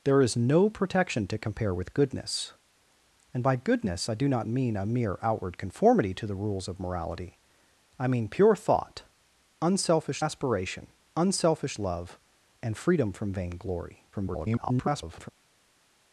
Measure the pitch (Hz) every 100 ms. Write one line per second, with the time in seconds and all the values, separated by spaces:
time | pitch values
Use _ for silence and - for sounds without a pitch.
0 | - 139 123 120 120 156 214 214 185 185
1 | 180 123 98 110 113 - 107 90 90 -
2 | 139 101 - - - - _ _ _ _
3 | _ _ _ 127 127 131 - 247 214 87
4 | - 110 143 123 110 123 123 104 98 123
5 | 113 87 110 110 92 - 95 - 220 240
6 | 104 92 104 95 107 98 90 90 90 87
7 | 82 87 90 _ _ _ _ _ _ -
8 | 127 123 107 - 208 208 - 117 - -
9 | - _ _ _ _ _ 165 196 - 160
10 | - 139 156 - 135 101 95 - - _
11 | _ - 180 180 170 156 - - 98 87
12 | 90 - _ _ _ _ 117 104 - 180
13 | 110 - 104 95 87 87 95 87 85 -
14 | _ - 95 85 95 113 - 123 - 143
15 | 82 - - _ _ _ _ _ _ _
16 | _